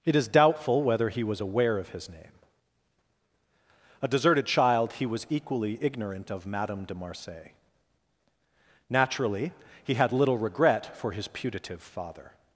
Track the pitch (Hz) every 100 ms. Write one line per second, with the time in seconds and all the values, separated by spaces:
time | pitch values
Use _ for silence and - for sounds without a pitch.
0 | 165 151 110 151 156 156 - 127 139 113
1 | 113 120 107 104 98 107 120 104 90 90
2 | - 82 80 _ _ _ _ _ _ _
3 | _ _ _ _ _ _ _ _ _ _
4 | 110 135 156 151 - - 123 117 113 -
5 | 127 113 - 151 - 127 107 110 143 131
6 | 104 95 95 95 92 101 104 98 92 90
7 | 90 87 - 82 82 _ _ _ _ _
8 | _ _ _ _ _ _ _ _ _ 127
9 | 131 - 120 101 156 - - - - 127
10 | 123 127 139 120 107 92 156 110 - -
11 | 113 98 - - 127 101 - 85 - -
12 | 85 78 67 _ _